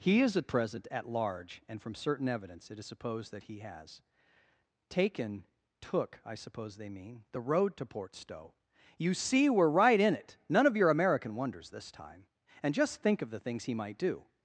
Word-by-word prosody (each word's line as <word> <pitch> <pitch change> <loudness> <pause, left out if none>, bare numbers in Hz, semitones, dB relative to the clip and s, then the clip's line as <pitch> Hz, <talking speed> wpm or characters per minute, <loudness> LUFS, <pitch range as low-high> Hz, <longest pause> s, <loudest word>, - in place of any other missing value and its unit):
He 200 +7 +5
is 255 -6 +3
at 180 - -1
present 115 -2 -2
At - - -6
Large, 100 -7 -5
and 110 -2 -12
from 110 -3 -11
certain 140 -1 -3
evidence 95 -8 -7
it 105 - -14
is 105 - -13
supposed 115 -2 -9
that 105 -1 -13
he 110 -2 -15
has, 100 -7 -16 0.9
taken, 125 - -2 0.3
took, - - -4
I - - -12
suppose 110 -3 -12
they 105 -1 -13
mean, 105 +4 -16
the 125 - -6
road 175 +10 +1
to 135 - -8
Port - - -11
Stowe. - - -15 0.5
You 175 +3 0
see 265 +9 +4
we're 190 - +5
right 205 +8 +7
in 210 +1 +5
it! - - -13
None 245 +7 +6
of 285 - +4
your 190 -6 +6
American 155 - +2
wonders, 115 -9 -7
this - - -13
time. 95 +4 -19 0.4
And 145 -1 0
just 300 -2 0
think 210 -3 +2
of - - -7
the 110 -2 -10
things 120 -3 -7
he 125 - -4
might 105 -2 -7
do! - - -3
120 Hz, 205 wpm, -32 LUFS, -, 0.9 s, right